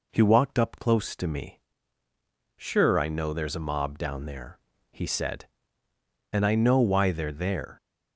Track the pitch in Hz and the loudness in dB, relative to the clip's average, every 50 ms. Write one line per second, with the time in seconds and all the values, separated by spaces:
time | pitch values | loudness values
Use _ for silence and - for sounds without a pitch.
0 | _ _ - - 110 104 110 120 139 - _ - 117 - - - - 120 113 110 | _ _ 2 2 4 6 6 4 4 2 _ 0 0 0 -2 -6 0 0 0 2
1 | - - - - 92 80 76 71 - - - _ _ _ _ _ _ _ _ _ | 0 -6 -8 -6 -6 -4 -4 -6 -8 -10 -16 _ _ _ _ _ _ _ _ _
2 | _ _ _ _ _ _ _ _ _ _ _ _ - - - 214 175 127 95 82 | _ _ _ _ _ _ _ _ _ _ _ _ -14 -2 2 4 4 4 4 4
3 | 73 80 78 80 78 76 76 80 78 76 76 82 80 76 73 73 71 73 73 - | 2 0 -2 -2 -2 -2 -2 -2 -4 -4 -4 -4 -4 -4 -2 -2 -2 -4 -4 -6
4 | 80 73 71 69 71 73 69 67 62 60 - _ _ _ _ _ _ _ _ - | -6 -6 -4 -6 -8 -8 -10 -10 -12 -14 -16 _ _ _ _ _ _ _ _ -8
5 | 90 - - - 78 65 - - - _ _ _ _ _ _ _ _ _ _ _ | -6 -4 -2 -4 -4 -4 -6 -8 -14 _ _ _ _ _ _ _ _ _ _ _
6 | _ _ _ _ _ _ - 104 101 104 110 110 113 123 127 135 123 101 95 98 | _ _ _ _ _ _ -2 0 2 2 2 2 2 4 4 4 4 2 2 2
7 | 98 95 87 80 78 76 73 76 87 98 98 78 - - - _ _ _ _ _ | 2 2 0 -2 -4 -6 -4 -4 -4 -2 -2 -4 -6 -8 -16 _ _ _ _ _
8 | _ _ _ | _ _ _